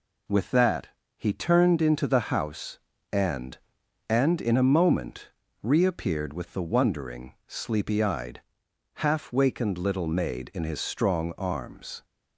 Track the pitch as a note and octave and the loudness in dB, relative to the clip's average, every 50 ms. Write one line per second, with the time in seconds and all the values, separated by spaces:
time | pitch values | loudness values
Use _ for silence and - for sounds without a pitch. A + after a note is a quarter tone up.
0 | _ _ _ _ _ - G2+ G2+ - - - B2+ B2 A2+ E2+ D2 - - _ _ | _ _ _ _ _ 0 0 0 0 2 2 4 4 4 2 -2 -6 -12 _ _
1 | _ _ _ _ - G#2+ F#2+ - - - F3 F3 F3 F3+ F3 D#3+ D#3+ D#3 D#3 C#3+ | _ _ _ _ -2 -2 -2 -2 0 4 4 6 6 6 4 4 4 2 2 0
2 | D3 A#2 C3 B2 A2+ - C3+ G2+ D#2 D2+ D2+ - - - - _ _ _ _ _ | 0 2 2 0 0 0 -2 -2 -2 -2 -6 -12 -14 -14 -16 _ _ _ _ _
3 | _ _ - G2+ G2 F2+ D2 B1+ B1 C2 - - _ _ _ _ _ _ _ _ | _ _ 0 0 2 2 0 -2 -6 -10 -12 -16 _ _ _ _ _ _ _ _
4 | _ - A2+ A#2 C3 D#3 F3 D#3+ - A#2 A#2 C3 B2+ C3 C#3 D#3+ F3+ F3+ B2+ D2 | _ 0 2 2 4 2 0 0 0 2 2 4 4 4 4 4 4 4 2 0
5 | B1 A#1 - - - - _ _ _ _ _ _ - A2 C#3+ E3 F3+ F#3 F3+ - | -2 -8 -12 -14 -20 -20 _ _ _ _ _ _ 0 2 2 4 4 2 0 -2
6 | - G#2 E2 D2+ D2+ D2 D2 E2+ F2 - - F#2+ F2 D#2+ G2 - C3+ A2+ E2 D2 | -2 0 0 0 -2 -4 -6 -8 -8 -6 -4 -6 -4 0 0 2 2 2 0 -2
7 | C2+ B1 B1 A#1+ B1+ B1+ - _ _ _ - - - - A2+ G#2+ F#2+ - G#2+ G#2 | -6 -8 -10 -10 -12 -14 -18 _ _ _ -12 -12 -6 -2 -2 -2 0 0 0 0
8 | G#2+ G2+ E2+ B1+ A#1+ B1+ A#1+ - _ _ _ _ _ _ _ _ _ _ _ - | 0 0 -2 -4 -6 -10 -12 -16 _ _ _ _ _ _ _ _ _ _ _ -4
9 | - D3 D#3 D3+ - - - B2+ C3+ C3+ - - B2 G#2 F#2 F2 F2+ G2 F#2+ F#2+ | -2 -2 -2 -2 -4 -4 0 2 2 2 2 0 -2 -2 -2 0 -2 -2 0 0
10 | E2+ D#2+ D#2+ F2+ F2 D2 B1 B1 B1+ - _ F#2 D#2+ D#2+ D#2 C#2+ - - - - | -2 0 0 0 -2 -2 -4 -6 -8 -8 _ -6 -4 -4 -4 -6 -6 -10 -4 -2
11 | A#2 G2 F2+ E2 D#2+ E2+ - - F#2+ F#2 E2+ C#2 A#1+ A1+ A1 A1+ - - - - | 0 0 0 0 -2 -4 -6 -4 -4 -4 -4 -4 -6 -10 -16 -16 -16 -16 -16 -16
12 | _ _ _ _ _ _ _ | _ _ _ _ _ _ _